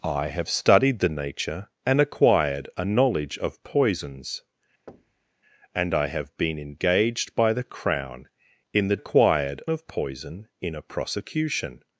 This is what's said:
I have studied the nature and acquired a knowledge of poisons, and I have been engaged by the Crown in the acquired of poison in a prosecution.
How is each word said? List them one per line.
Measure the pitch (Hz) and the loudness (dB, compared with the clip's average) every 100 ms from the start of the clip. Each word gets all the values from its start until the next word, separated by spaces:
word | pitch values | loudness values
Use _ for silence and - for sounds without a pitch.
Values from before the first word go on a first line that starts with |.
I | 82 73 73 | -2 -2 -2
have | 78 82 | -4 -4
studied | - - 101 135 117 | 0 6 6 6 0
the | 87 | 0
nature | 76 71 - - 82 107 _ | 0 -6 -6 -8 -8 -10 _
and | - 135 | 0 2
acquired | 147 - 135 95 73 69 69 | 0 4 4 6 2 -2 -8
a | - | -6
knowledge | 92 107 131 85 76 - | -2 2 2 0 -4 -4
of | 87 - | -6 -6
poisons, | - 143 127 87 71 67 - - _ _ _ _ - - _ _ _ _ _ _ _ 92 | -4 0 2 0 -6 -12 -12 -14 _ _ _ _ -20 -20 _ _ _ _ _ _ _ -4
and | 90 | 0
I | 80 73 | 0 0
have | 78 71 - | -2 -6 -2
been | 82 78 | -2 -2
engaged | 73 73 90 92 117 117 - - | -8 -2 2 4 2 -2 -6 0
by | 113 | 2
the | 113 | 0
Crown | - - - 73 67 62 71 _ _ _ _ | -6 -4 -2 -2 -4 -12 -16 _ _ _ _
in | 104 98 | 0 2
the | |
acquired | 101 - 143 107 76 69 69 - | -2 2 6 6 4 0 -4 -6
of | 160 - | -6 -6
poison | - 71 67 73 90 110 _ | -6 -4 -6 -10 -12 -14 _
in | 87 | -8
a | 78 | -8
prosecution. | - - 65 101 - 156 156 - 71 60 _ | -8 -6 -4 -6 -6 -4 -2 -4 -6 -12 _